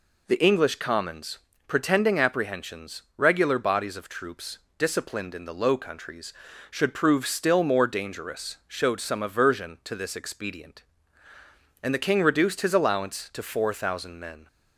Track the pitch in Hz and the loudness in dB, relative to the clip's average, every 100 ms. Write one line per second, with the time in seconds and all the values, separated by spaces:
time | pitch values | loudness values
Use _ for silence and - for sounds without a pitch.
0 | _ _ - - 175 196 143 - - 113 | _ _ -2 4 6 6 4 2 -2 0
1 | 90 80 - - _ _ - 139 - 190 | -2 -8 -14 -14 _ _ -4 -2 2 2
2 | 214 185 127 127 101 95 - 82 80 - | 4 4 2 0 -4 -6 -10 -14 -14 -16
3 | _ - 143 180 165 127 104 101 101 92 | _ 2 4 4 2 2 4 2 0 -10
4 | - - 87 85 - - _ _ 160 156 | -12 -12 -12 -12 -14 -14 _ _ 0 0
5 | - 113 92 87 85 85 117 131 - 85 | -2 -6 -6 -10 -12 0 2 2 -2 -12
6 | - 82 - - - - - - 143 - | -14 -14 -16 -18 -20 -20 -14 -2 -2 2
7 | 160 143 127 - 160 180 160 127 120 107 | 2 4 0 -2 2 4 4 4 4 0
8 | 98 90 85 85 - - _ - 135 113 | -6 -10 -12 -10 -12 -14 _ 0 0 0
9 | - 110 104 104 135 110 85 82 - 104 | -4 -4 -2 4 4 2 -6 -14 -12 -8
10 | 95 90 - - 104 87 78 - _ _ | -8 -8 -10 -8 -10 -10 -18 -20 _ _
11 | _ _ - - - _ _ _ 123 135 | _ _ -20 -20 -20 _ _ _ -4 -2
12 | - 202 160 139 190 185 190 185 135 101 | 2 4 4 4 2 2 2 4 4 0
13 | 95 - - - - 117 110 104 98 90 | -2 -10 -10 -12 -6 0 0 0 -4 -4
14 | 87 85 85 78 78 _ _ | -8 -12 -12 -14 -20 _ _